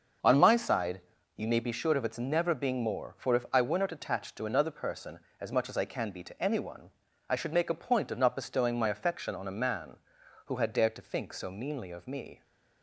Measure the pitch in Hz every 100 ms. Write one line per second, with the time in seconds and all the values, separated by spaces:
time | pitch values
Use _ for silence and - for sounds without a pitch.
0 | _ _ 113 139 185 233 - 101 90 92
1 | _ _ _ - 110 117 117 117 160 143
2 | 113 - 127 156 170 143 135 127 113 92
3 | 64 - 131 120 120 127 123 175 190 151
4 | - 117 - - 107 127 156 - 113 85
5 | 80 82 _ _ 101 127 123 110 98 131
6 | 110 90 - - 185 220 92 65 87 _
7 | _ _ _ 127 160 165 170 160 - 233
8 | - 110 127 - - 135 120 120 110 104
9 | 170 170 - 95 98 98 127 98 76 -
10 | _ _ - - - 123 113 120 110 -
11 | - 165 101 - 95 95 135 143 92 87
12 | - 135 90 73 _ _ _ _